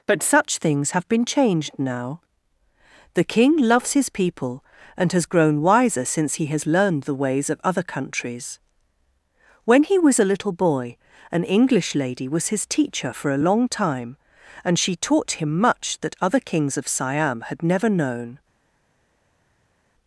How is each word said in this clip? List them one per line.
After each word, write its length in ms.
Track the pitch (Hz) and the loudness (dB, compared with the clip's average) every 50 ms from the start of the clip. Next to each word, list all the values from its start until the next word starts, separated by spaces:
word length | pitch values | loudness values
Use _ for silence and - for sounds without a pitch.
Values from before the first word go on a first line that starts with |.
| _ | _
But 160 | - 208 156 - | 0 0 0 2
such 340 | - - 302 - - - | 4 4 4 2 2 -6
things 340 | - - 165 147 143 143 - | -2 0 0 0 0 0 0
have 160 | - 185 - | -2 -4 -2
been 180 | _ 226 226 240 | _ 0 0 0
changed 460 | - - 294 269 226 180 156 143 - - | 0 0 2 2 2 2 0 -2 -4 -6
now. 440 | - 135 131 123 123 123 123 143 170 _ _ _ _ _ _ _ _ _ _ _ _ _ _ - - - _ _ | -4 -4 -4 -4 -6 -6 -8 -10 -12 _ _ _ _ _ _ _ _ _ _ _ _ _ _ -20 -20 -20 _ _
The 100 | 185 170 | 0 0
king 340 | - - 214 240 277 330 | 2 4 4 6 6 6
loves 360 | 320 247 220 233 247 - - - | 4 4 4 4 2 2 2 0
his 160 | 285 254 - | 0 0 0
people 540 | - - 185 175 - - 139 123 123 135 _ _ _ - - - - | -2 -2 -2 -2 -2 -4 -8 -8 -8 -10 _ _ _ -20 -20 -20 -4
and 140 | - 180 165 | -2 -2 2
has 140 | - 180 156 | 2 0 -2
grown 360 | _ - 170 156 156 151 147 | _ 2 4 4 4 2 2
wiser 440 | 151 180 202 240 254 226 - 127 127 | 2 4 4 4 4 2 0 -2 -4
since 300 | - - 165 156 139 - | -4 -2 -2 -2 -2 -2
he 120 | - 160 | -4 -4
has 180 | 135 156 151 - | -4 -4 -4 -2
learned 380 | 156 156 180 202 202 170 143 131 | 0 2 2 2 2 0 -2 -2
the 120 | - 143 | -4 -4
ways 340 | 131 139 131 131 139 147 - | -2 -2 -2 -2 -2 -2 -4
of 100 | 151 _ - | -6 _ -2
other 200 | 180 180 190 180 | -2 -2 -2 -6
countries. 760 | - - 147 131 156 - - - 123 120 120 - - - _ _ _ _ _ _ _ _ _ _ _ _ _ _ _ _ _ _ _ _ _ _ | -4 -8 -8 -8 -6 -8 -8 -8 -8 -12 -12 -14 -14 -16 _ _ _ _ _ _ _ _ _ _ _ _ _ _ _ _ _ _ _ _ _ _
When 180 | 214 233 285 302 | 4 4 4 6
he 160 | - 392 370 | 4 2 4
was 200 | 339 285 247 - | 4 4 4 4
a 60 | 208 | 2
little 280 | 190 196 - - 208 175 | 2 0 -2 -4 -8 -2
boy, 440 | - 185 170 147 131 123 120 117 _ _ _ _ - - - | 0 0 0 0 0 -4 -8 -12 _ _ _ _ -20 -12 -4
an 120 | - 170 170 | -4 -4 -2
English 500 | 143 180 214 254 262 277 190 - - - | 2 2 4 4 4 4 2 0 0 -2
lady 340 | 147 135 127 127 - 131 | -2 -2 -2 -4 -6 -6
was 200 | 131 151 170 - | -4 -4 -4 -2
his 180 | - 220 202 - | -2 -4 -4 -4
teacher 480 | _ - - 294 - - - - 131 - | _ -2 -2 -2 -2 -4 -6 -8 -6 -8
for 180 | - - 147 | -4 -4 -2
a 120 | 135 139 | 0 2
long 260 | 147 175 202 226 247 | 2 2 2 2 0
time, 480 | 247 - - 208 165 135 127 120 117 135 _ _ _ _ _ - - - - - | -2 -2 -2 -2 -2 -2 -4 -8 -10 -14 _ _ _ _ _ -20 -20 -20 -6 -2
and 160 | 180 175 - | 0 0 0
she 160 | - - 175 | 0 -2 -4
taught 460 | - - - 294 311 - - - - | -4 -2 0 0 0 0 -2 -6 -6
him 180 | 160 147 151 170 | -4 -2 0 2
much 400 | 220 247 - _ - - - - | 2 2 0 _ -6 -10 -8 -6
that 160 | - 151 - _ | -8 -10 -4 _
other 180 | 175 190 277 262 | -2 0 0 0
Kings 380 | - - - 160 147 139 - | -2 0 -2 0 0 0 -2
of 100 | 147 131 | -4 -6
Siam 540 | - - - 139 131 139 151 156 143 120 113 | -4 -4 -4 -2 -2 0 0 0 0 -2 -4
had 200 | 113 - 147 - | -8 -12 -8 -4
never 280 | 165 165 180 190 240 226 | 0 0 0 2 2 0
known. 500 | 202 175 147 131 120 120 120 117 127 - _ _ _ _ _ _ _ _ _ _ _ _ _ _ _ _ _ _ _ _ _ _ _ _ _ _ _ _ _ _ _ _ _ | 2 2 0 -2 -4 -6 -10 -12 -14 -18 _ _ _ _ _ _ _ _ _ _ _ _ _ _ _ _ _ _ _ _ _ _ _ _ _ _ _ _ _ _ _ _ _